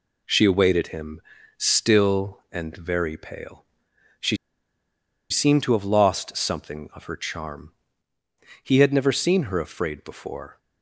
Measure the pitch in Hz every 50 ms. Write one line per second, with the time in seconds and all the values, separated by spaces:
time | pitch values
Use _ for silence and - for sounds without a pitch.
0 | _ _ _ _ _ - - - 107 101 90 95 95 92 87 87 82 - - 80
1 | 78 78 78 80 _ _ - _ - _ _ _ - - - - _ 117 110 104
2 | 101 98 98 98 98 98 95 _ _ _ - 87 82 80 78 - 85 87 90 87
3 | 85 80 78 - - - 85 80 78 - - - _ _ _ _ _ _ _ _
4 | _ _ _ _ - - 107 - _ _ _ _ _ _ _ _ _ _ _ _
5 | _ _ _ _ _ _ - - - 147 143 147 - 127 120 104 98 98 104 104
6 | 101 95 92 - - - - - - - 90 76 _ - 76 76 78 73 - -
7 | - - 82 - - - - 85 78 78 73 71 - 80 _ _ _ _ _ _
8 | _ _ _ _ _ _ _ _ _ _ - _ _ - 131 131 143 139 139 139
9 | 127 139 127 - - 170 185 196 143 101 95 87 76 - - - 90 80 76 76
10 | _ - - - - 76 71 69 69 69 - _ _ _ _ _